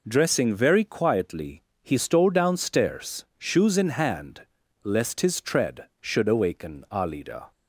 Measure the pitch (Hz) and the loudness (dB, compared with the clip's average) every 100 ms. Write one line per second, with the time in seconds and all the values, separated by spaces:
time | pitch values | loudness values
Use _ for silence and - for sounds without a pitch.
0 | - 120 165 - 120 101 131 196 214 - | 2 2 2 2 0 2 4 4 0 -2
1 | 170 104 - 80 73 71 _ _ - 127 | 0 0 -2 -8 -10 -12 _ _ -2 -2
2 | - 170 185 180 180 180 - 143 95 67 | 2 4 4 4 0 0 0 0 0 -2
3 | - - _ _ - 165 214 190 185 135 | -12 -14 _ _ 0 4 4 2 0 0
4 | 151 80 71 - - _ _ _ 104 104 | -2 -2 -10 -18 -20 _ _ _ -2 0
5 | 120 - 180 - - 143 92 - - _ | -2 -2 -2 -2 -2 -2 -2 -6 -20 _
6 | - - 107 113 92 80 85 73 - 101 | -4 -2 2 2 0 -2 -12 -14 -8 -6
7 | 90 73 69 60 - _ | -4 -6 -12 -16 -18 _